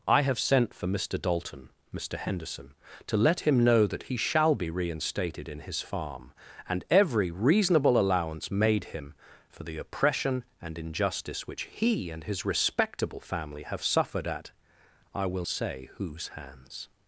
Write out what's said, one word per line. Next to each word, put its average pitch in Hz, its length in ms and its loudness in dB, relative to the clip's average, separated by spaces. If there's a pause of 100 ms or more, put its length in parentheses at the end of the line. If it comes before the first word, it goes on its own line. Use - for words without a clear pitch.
I 131 160 6
have 135 160 0
sent 127 340 4
for - 140 -4
Mister 95 320 -2
Dalton, 82 500 -4 (240)
Mister 90 240 -6
Henderson, 80 560 -6 (320)
to - 120 -2
let 143 240 4
him 131 220 4
know 117 220 6
that 95 180 -4
he 127 140 -4
shall 156 380 2
be 87 160 -4
reinstated 85 760 -4
in 76 120 -8
his - 220 -8
farm, 69 500 -6 (360)
and 90 220 0
every 131 400 6
reasonable 139 720 4
allowance 87 500 2
made 107 360 2
him 73 280 -10 (380)
for - 120 -14
the 80 140 -8
oppression 131 680 0 (160)
and 82 200 -8
injustice 80 680 -4
which - 180 -10
he 180 460 -2
and 80 140 -8
his 98 220 -6
respectable - 760 -2
family 76 440 -6
have - 200 -8
suffered 95 440 0
at 76 240 -6 (640)
I 98 120 -2
will 92 220 -2
say 69 480 -6
whose 82 340 -8
hands." 67 600 -14 (180)